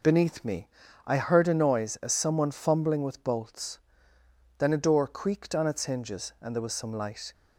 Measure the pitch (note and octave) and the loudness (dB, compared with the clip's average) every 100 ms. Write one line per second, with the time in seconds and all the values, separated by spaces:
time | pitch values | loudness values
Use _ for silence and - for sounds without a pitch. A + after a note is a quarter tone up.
0 | D#3 E3 E3+ - A#2+ F#2 - _ - - | 6 4 2 -2 -6 -6 -8 _ -20 -20
1 | - C3+ - F3 E3+ D#3+ D3 A#2+ A2 - | -4 -2 4 4 4 4 4 2 -2 -8
2 | - - D#3 D#3 D3 - - D#3+ D#3 D3+ | -4 -2 0 0 -2 -2 0 2 2 0
3 | C#3 - - A#2 A2 - - - _ _ | -2 -4 -2 -2 -4 -12 -12 -12 _ _
4 | _ _ _ _ _ _ C#3+ D#3 D#3 D3+ | _ _ _ _ _ _ 0 2 4 4
5 | C3+ - G3 G3+ - E3+ D#3+ D3 - B2+ | 2 -4 -4 -4 -2 0 0 -2 -4 -4
6 | A2+ F#2+ - _ A2+ A#2 A2+ - A#2 A2 | -6 -8 -10 _ -6 -4 -4 -6 -6 -6
7 | G#2 G#2 - _ _ | -6 -8 -16 _ _